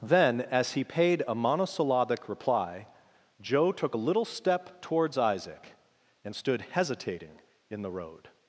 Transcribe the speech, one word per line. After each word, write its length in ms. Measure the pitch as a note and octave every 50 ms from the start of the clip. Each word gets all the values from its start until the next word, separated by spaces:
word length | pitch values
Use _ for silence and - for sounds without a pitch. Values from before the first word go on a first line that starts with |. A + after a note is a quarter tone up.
Then, 400 | A2 G#2+ D#3+ F#3 E3+ C3 A#2+ A#2+
as 320 | B2+ - C3 B2+ B2 - -
he 100 | C#3+
paid 420 | B2+ - - E3 E3+ F3 F3 D#3+ C3+
a 80 | A#2+ A2
monosyllabic 920 | A#2 A#2 A#2+ C#3+ E3+ F#3+ F3+ - - D#3 C#3 B2+ B2+ B2 A#2 A#2+ A2 - -
reply, 580 | G#2 - - C3+ B2 G#2+ F2+ E2+ F2+ F#2 A2 - - - _ _ _ _ _ _ _ _
Joe 300 | G#2+ G#2 B2+ C#3+ E3 F3+
took 240 | G3 - - C#3
a 40 | -
little 280 | A2+ A2 D3 F#3 A3 A#3
step 560 | - - - - F#3 F3+ F3+ - - - -
towards 360 | - - D#3+ E3 D#3+ D#3 C3+
Isaac, 580 | C3+ A#2+ A2 G2+ F#2 - F2+ D2+ - - - - _ _ _ _ _ _ _ _ _
and 120 | _ - G#2
stood 280 | - - C#3 B2+ A2 G2+ -
hesitating 680 | - F3 F#3 C#3+ B2 - - A2 F2+ E2 E2 D#2 D#2 D#2 - _ _ _ _ _
in 140 | G#2+ G#2
the 80 | G2+ F#2+
road. 380 | F2+ F#2 F2 D#2+ D#2+ E2 - - _ _ _